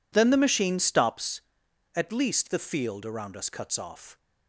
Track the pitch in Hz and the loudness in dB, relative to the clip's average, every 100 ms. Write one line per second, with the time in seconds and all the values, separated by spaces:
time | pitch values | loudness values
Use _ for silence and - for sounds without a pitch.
0 | _ 208 233 277 277 - 190 185 - - | _ 4 6 6 4 2 0 0 2 2
1 | 113 - - - _ _ _ _ _ 170 | 2 0 -10 -10 _ _ _ _ _ -6
2 | 170 233 262 - - - - 160 120 101 | -4 -2 -2 -2 -2 -6 -4 -4 -4 -6
3 | 110 110 101 95 - - 101 - 90 80 | -8 -8 -8 -8 -8 -8 -6 -6 -8 -14
4 | - - _ _ | -20 -20 _ _